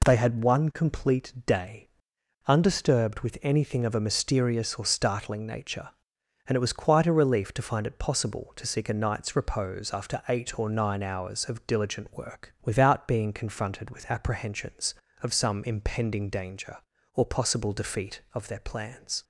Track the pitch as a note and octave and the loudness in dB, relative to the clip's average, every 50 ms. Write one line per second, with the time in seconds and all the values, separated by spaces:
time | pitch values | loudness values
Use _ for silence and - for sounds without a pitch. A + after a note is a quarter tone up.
0 | - C#3 B2+ A2 A#2+ A#2+ A#2 A2+ A2+ B2 B2 C#3+ D#3 D3+ - - D#3+ D3+ - - | 8 6 6 6 6 2 2 4 4 4 4 4 4 0 2 2 0 0 0 0
1 | - C#3 C3 C3 - - - B2 - - A2+ F#2 F2+ G2 A2 - - _ _ _ | 2 2 2 2 0 -8 -16 -6 0 0 0 0 0 -8 -14 -18 -20 _ _ _
2 | _ _ _ _ _ _ _ _ _ - C#3 D#3 F3 G3+ - - - D#3+ C#3 A#2 | _ _ _ _ _ _ _ _ _ 4 6 6 6 4 2 2 2 4 4 4
3 | A2+ G#2+ G#2+ - - A#2 - - - C#3+ C#3+ D3+ C#3 - - B2 A#2+ A2+ A2 A2 | 4 0 -2 -4 -6 -6 -6 -4 -2 2 2 2 2 2 0 0 0 0 0 0
4 | G#2 G#2+ - - - - C3+ C3 B2 A#2+ A#2 A2+ A2 - - - G#2+ - - - | 0 0 0 -2 0 2 2 2 4 2 2 0 -2 -4 -6 -4 -2 -2 0 2
5 | - A2 G2+ G#2+ - - G#2+ G#2+ A2 A2 - - - - - - - - _ _ | 2 0 0 -2 -4 -6 -8 -6 -6 -8 -8 -10 -8 -8 -10 -10 -10 -14 _ _
6 | _ _ _ _ _ _ _ _ _ - C3 B2+ B2 A2+ - - - - D3+ D#3 | _ _ _ _ _ _ _ _ _ 0 0 2 2 0 -2 0 4 6 6 6
7 | E3 E3+ E3 D#3 D3 C3 B2 G#2 F#2+ - - - - - A#2+ G#2+ G#2+ C3+ - _ | 6 6 6 6 6 6 4 2 0 -2 -6 -8 -4 -2 -2 -2 -2 -4 -6 _
8 | - - C3 - - G#2+ G2 - - - _ - - - - A2+ G#2+ - G#2+ G#2+ | -4 -2 0 0 -2 -2 -4 -6 -12 -14 _ -10 -8 -4 -4 -4 -2 -2 -2 0
9 | G#2+ G#2+ G#2+ - - - - C#3+ - - - A#2 G2 F#2 F#2+ F#2+ G#2 - - G2 | 0 0 -2 -2 -6 -2 -2 0 0 0 -2 -2 -4 -4 -6 -8 -6 -6 -6 -6
10 | F#2+ - - - - - B2 B2 A#2+ - - - A2 G#2+ G#2+ A2 G#2+ G#2 G2+ G2+ | -6 -6 -8 -6 -2 -2 -2 -2 -2 -6 -6 -4 -2 -2 0 0 0 0 0 -2
11 | G2+ F#2+ F#2+ F#2 F#2 F#2+ G#2 - - - A#2 A2 _ - A#2+ G#2+ G#2 G#2 - - | -4 -4 -4 -6 -6 -6 -6 -6 -6 -6 -6 -8 _ -2 0 0 0 -2 -4 -10
12 | A2 - - - - - - - - - _ _ - - G#2+ C3 C3+ C3+ C#3+ - | -10 -12 -12 -12 -12 -12 -14 -16 -20 -20 _ _ -4 0 4 6 8 6 6 4
13 | - - B2+ A2+ G#2+ G#2+ G2+ - A#2 G#2 - - G#2+ G2 G#2 - - - - - | 2 0 0 2 2 -2 -2 -4 -6 -8 -4 -4 -4 -4 -4 -8 -10 -12 -12 -14
14 | - - A#2+ A#2 - - A2 - - G#2+ G#2 - - - - - - - - - | -6 -6 -6 -2 -2 -2 -2 -2 -4 -6 -6 -6 -10 -10 -10 -6 -6 -6 -6 -6
15 | _ _ _ _ - A#2+ - - - A2+ G2+ G2+ A2 B2+ A2 G#2 G#2 - - - | _ _ _ _ -4 -2 0 0 2 2 0 0 -2 -2 -4 -2 -2 -2 -2 0
16 | A#2 A2 G#2 G#2 G2+ G2 - G2+ F#2 F#2 G2 G2 - - - - _ _ _ _ | -2 0 0 -2 -4 -4 -4 -6 -6 -8 -10 -12 -14 -14 -14 -18 _ _ _ _
17 | _ _ _ - A#2+ - - - A#2 - - A#2+ A2 G#2 G2 - G#2 - - A2 | _ _ _ 0 0 2 0 0 0 0 0 0 0 -2 -2 -2 -4 -4 -4 -6
18 | F#2+ G2 - - _ _ - A#2 G#2 - G#2+ F#2+ _ - - A2+ G#2+ A2 B2+ - | -6 -6 -12 -16 _ _ -10 -10 -8 -8 -12 -10 _ -8 -8 -8 -8 -10 -12 -16
19 | - - - - - | -10 -8 -8 -6 -6